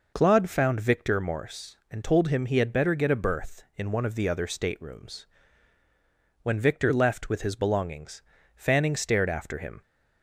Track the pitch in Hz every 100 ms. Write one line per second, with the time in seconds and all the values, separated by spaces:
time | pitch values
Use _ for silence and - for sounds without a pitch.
0 | _ - 147 214 180 - 131 117 110 117
1 | - 101 90 80 - - - _ _ 110
2 | - 160 160 135 123 127 117 123 165 160
3 | 147 127 95 78 - - _ - 101 110
4 | 120 110 95 87 87 - 92 - 76 60
5 | - - - _ _ _ _ _ _ _
6 | _ _ _ _ 117 110 131 - 131 127
7 | 123 - - 107 101 98 101 104 90 76
8 | 76 - _ _ _ _ - 135 151 151
9 | - 107 92 82 - - 76 52 _ _
10 | _ _